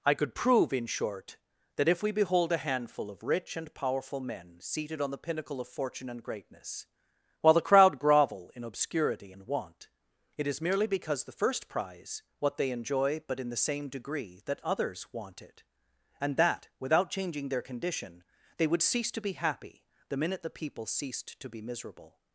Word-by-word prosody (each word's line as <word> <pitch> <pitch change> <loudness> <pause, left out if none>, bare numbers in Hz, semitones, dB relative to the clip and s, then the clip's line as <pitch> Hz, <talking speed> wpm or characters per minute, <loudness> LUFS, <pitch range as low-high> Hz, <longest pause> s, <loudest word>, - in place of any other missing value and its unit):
I - - +6
could - - -1
prove, 245 - +5
in 120 -3 -1
short, 100 -3 -4 0.4
that 145 - +2
if 175 0 +5
we 210 0 +1
behold 180 -5 +3
a 160 -4 +1
handful 125 -6 -3
of 100 - -16
rich 180 - -1
and 160 -2 -7
powerful 135 +1 -2
men 90 -9 -9
seated 155 - -4
on 140 -1 -1
the 140 - -5
pinnacle 155 -4 -5
of 125 - -8
fortune 130 0 -5
and 120 -1 -9
greatness, 100 -4 -8 0.5
while 160 - +11
the 170 0 +5
crowd 190 -5 +9
grovel 145 -10 +5
in 120 - -9
obscurity 115 - -1
and 95 +1 -18
want, - - -5 0.5
it 150 - -2
is 145 +2 -2
merely 195 +5 +2
because 160 -9 -1
the - - -14
first 260 - 0
prize 435 0 -6 0.2
what 145 0 0
they 135 - +1
enjoy 135 +5 0
but 130 -1 -3
in 125 -2 -4
the 120 - -6
same 145 +1 +1
degree 130 - -7
that 140 - -4
others - - -2
want - - -10
it, - - -21 0.6
and 145 -1 -1
that, 170 +1 +4
without 160 +7 +3
changing 170 -8 -3
their 130 -2 -1
condition, 125 - -5 0.4
they 165 -2 +4
would 170 +1 +2
cease 240 +5 +4
to 225 - -5
be 200 -1 -2
happy 160 -7 -4 0.2
the 140 - -2
minute 175 +6 -1
the 165 - -5
people 145 -8 -8
ceased 130 +3 -4
to 130 - -8
be 110 -2 -11
miserable. 120 +1 -10
145 Hz, 190 wpm, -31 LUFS, 125-165 Hz, 0.6 s, while